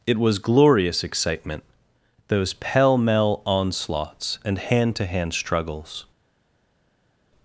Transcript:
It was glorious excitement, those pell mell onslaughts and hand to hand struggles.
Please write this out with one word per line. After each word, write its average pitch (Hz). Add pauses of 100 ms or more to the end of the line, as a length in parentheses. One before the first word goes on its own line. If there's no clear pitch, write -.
It 120
was 110
glorious 117
excitement, 80 (640)
those 98
pell 131
mell 110
onslaughts 92
and 98
hand 117
to 107
hand 87
struggles. 80 (1400)